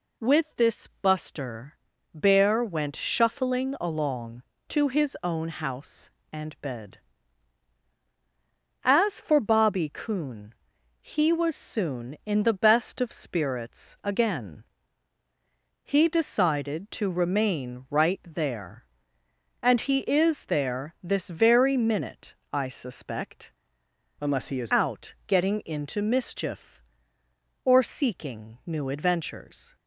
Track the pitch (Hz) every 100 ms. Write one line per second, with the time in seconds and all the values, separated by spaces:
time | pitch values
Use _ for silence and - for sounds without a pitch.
0 | _ _ 226 302 311 - 226 - - _
1 | 190 190 - - 131 113 139 _ _ _
2 | _ 156 196 196 202 220 233 165 147 -
3 | - - 233 - 254 247 262 269 170 156
4 | 147 127 117 117 _ _ _ 294 285 262
5 | 294 - 180 165 160 - 151 127 - -
6 | - _ _ 156 151 - 143 120 104 -
7 | _ _ _ _ _ _ _ _ _ _
8 | _ _ _ _ _ _ _ _ - 294
9 | 403 - - 302 214 220 220 190 156 -
10 | - 202 143 110 104 _ _ _ _ _
11 | - - 311 330 330 - - 233 170 127
12 | 120 151 - 208 214 202 214 233 - -
13 | 254 - - 170 143 123 117 - - -
14 | 202 202 226 156 101 80 - _ _ _
15 | _ _ _ _ _ _ _ _ _ 285
16 | 330 330 - - 175 147 143 156 196 -
17 | 196 175 175 202 220 160 123 123 131 147
18 | 160 190 170 160 147 113 92 104 _ _
19 | _ _ _ _ _ _ 240 247 - 269
20 | - 285 330 302 - 160 131 127 147 _
21 | 175 196 - 165 226 240 269 269 226 214
22 | 120 - - - _ 143 131 - 127 -
23 | - 117 - - - _ _ _ _ _
24 | _ _ 147 139 - 131 117 240 151 107
25 | - - - 190 190 214 - 151 147 214
26 | 208 254 - - 147 104 - - _ _
27 | _ _ _ _ _ _ - 254 254 -
28 | 262 - 143 110 107 117 - 160 135 139
29 | 180 175 - 110 - - - _